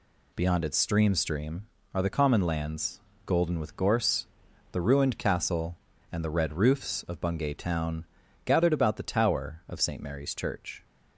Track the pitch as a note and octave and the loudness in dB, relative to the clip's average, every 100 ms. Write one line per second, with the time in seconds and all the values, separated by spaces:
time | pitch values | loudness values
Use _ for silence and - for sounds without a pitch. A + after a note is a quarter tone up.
0 | _ _ _ - F2+ F2+ D#2 - - G#2 | _ _ _ -2 2 2 0 -2 2 4
1 | G#2+ F#2+ - D2+ D2+ E2+ G#2 _ _ F#2+ | 4 2 0 -2 -2 -6 -10 _ _ -2
2 | F#2+ - C#3 A2+ F2 D#2 D2+ D#2 - - | 0 2 4 4 2 0 -2 -4 -6 -10
3 | _ _ - F2+ F2 E2+ D2+ - F#2+ A#2 | _ _ -2 0 2 -2 -4 -2 0 2
4 | - - - _ - - _ F#2 F2 C#3 | 0 -4 -6 _ -20 -20 _ -2 4 4
5 | C3+ A#2+ G#2+ F2+ - E2+ E2 E2+ _ _ | 4 2 0 0 0 -2 -2 -8 _ _
6 | _ E2+ D#2+ D#2+ D#2+ D2+ A#2+ C#3 - - | _ -4 0 0 0 4 2 2 -2 -8
7 | - F2 E2+ E2 D2+ D2 F2 E2+ E2 E2 | -8 -4 -2 -2 -4 -4 -2 -2 -2 -4
8 | - _ _ _ - D3 E3+ D3+ A2+ G#2+ | -8 _ _ _ 0 2 4 4 2 0
9 | - A2+ A2 D2 C#2 D#2 - D#2+ - D2 | -4 0 2 0 -4 -10 -12 -4 -4 -4
10 | D2 C#2+ D2+ - E2 - - - _ _ | -8 -8 -10 -6 -6 -6 -12 -16 _ _
11 | _ | _